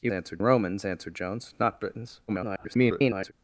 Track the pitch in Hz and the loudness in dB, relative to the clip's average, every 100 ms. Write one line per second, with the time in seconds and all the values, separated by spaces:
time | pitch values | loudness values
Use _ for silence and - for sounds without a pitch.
0 | 120 95 - 85 110 127 92 98 98 87 | 0 -2 -6 0 4 4 4 -2 -4 -6
1 | - 82 92 113 - - 117 - 104 113 | -8 -6 -6 -6 -10 0 0 0 -8 -8
2 | 117 - - 95 95 95 - 120 123 98 | -14 -14 -4 -4 -2 -8 -2 4 4 4
3 | 135 98 95 - | 0 0 -8 -10